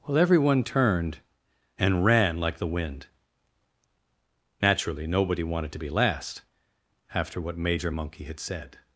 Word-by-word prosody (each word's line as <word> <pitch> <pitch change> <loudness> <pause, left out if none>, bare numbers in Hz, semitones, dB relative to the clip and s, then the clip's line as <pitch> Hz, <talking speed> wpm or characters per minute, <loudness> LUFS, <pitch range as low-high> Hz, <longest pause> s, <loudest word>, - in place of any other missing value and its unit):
Well, 145 0 +1
everyone 150 -6 +5
turned 100 - +1 0.6
and 95 -1 +2
ran 105 -6 +5
like 85 -1 -2
the - - -3
wind. 80 -5 -5 1.5
Naturally, 85 -6 +2
nobody 90 -1 0
wanted 80 -2 -4
to - - -9
be 75 -3 -7
last, - - 0 0.7
after 90 - -3
what 85 0 -7
Major 85 0 -1
Monkey 80 -1 -7
had 75 +1 -11
said. - - -8
85 Hz, 135 wpm, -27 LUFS, 80-100 Hz, 1.5 s, everyone